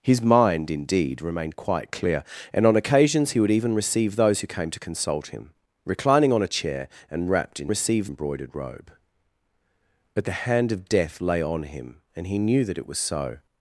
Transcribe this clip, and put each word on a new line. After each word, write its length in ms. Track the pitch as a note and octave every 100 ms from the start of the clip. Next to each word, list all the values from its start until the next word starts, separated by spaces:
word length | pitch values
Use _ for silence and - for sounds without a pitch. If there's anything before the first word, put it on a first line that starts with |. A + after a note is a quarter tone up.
His 200 | - B2+
mind 500 | A2+ A#2 A2+ E2 D#2
indeed 500 | D2+ C#2+ F#2+ C#2+ B1+
remained 340 | E2 E2+ D#2+
quite 360 | - - E2+ -
clear, 320 | - F2+ D2+ - - -
and 140 | -
on 100 | A2+
occasions 560 | A2 - C3+ D3 D3+ D3
he 80 | A#2+
would 120 | G#2
even 240 | A2 A#2
receive 400 | G#2+ G#2 A2+ A2
those 240 | G#2+ G#2+ G2+
who 80 | -
came 240 | - E2
to 80 | -
consult 480 | - E2 - D2+ -
him, 240 | G#1+ A1 _ _ _
reclining 480 | - F#2+ C#3 C#3+ C#3+
on 80 | A#2
a 60 | F#2+
chair 420 | - D#2+ C#2 C2+ - -
and 200 | D#2 F2+
wrapped 300 | F#2 - -
in 100 | D2
receive 400 | G#2 - A2+ F#2+
embroidered 500 | C#2+ D2 C#2 C2 D2
robe. 340 | C2 - - _ _ _ _ _ _ _ _ _ _ _ _
But 100 | -
the 200 | G2+ F2
hand 280 | A#2+ A#2+ A#2+
of 160 | G2+ F#2
death 320 | G2+ D#2 -
lay 220 | F2 E2+
on 220 | D#2 D#2+
him, 380 | D2 D2 B1 A#1+ _ -
and 120 | F2+
he 100 | G2+
knew 260 | G#2+ C3
that 140 | A2 D#2
it 100 | -
was 120 | C#2+
so. 400 | - D2+ C2+ A#1+ _ _